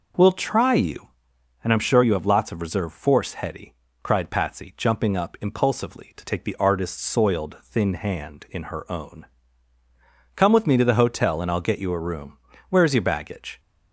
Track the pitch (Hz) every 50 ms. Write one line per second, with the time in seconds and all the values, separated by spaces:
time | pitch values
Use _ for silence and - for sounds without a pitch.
0 | _ _ _ - 180 190 185 - - - - 220 247 262 254 170 95 80 71 -
1 | - _ _ _ _ _ _ _ _ _ _ _ - 117 113 110 - - 131 123
2 | 123 117 104 92 92 101 101 104 104 - - 85 85 80 - 101 87 80 - -
3 | - 143 139 120 95 - - - - 85 82 92 - - _ _ _ _ _ _
4 | _ - 113 95 87 - - 95 82 73 - - - 85 _ - - 117 110 -
5 | - 107 98 92 85 - - - - 101 - - - 135 131 - - 85 - -
6 | - - _ - - - 107 95 _ 104 98 - 101 98 98 92 95 87 - -
7 | - - - 123 110 101 92 80 78 76 - - _ _ _ 117 104 98 90 85
8 | - 104 92 78 73 76 73 71 - _ - 90 82 - 80 78 - - 90 82
9 | 76 - - 78 - _ _ _ _ _ _ _ _ _ _ _ _ _ _ _
10 | _ _ _ _ _ _ _ - 190 208 220 226 220 156 131 123 123 120 113 110
11 | 120 120 - - 127 92 78 80 87 87 87 87 87 - - - 95 90 90 85
12 | 82 85 85 76 71 69 - _ _ _ - - _ _ 185 185 175 151 139 120
13 | 90 92 82 76 76 - - - - - - _ _ _ _ _ _ _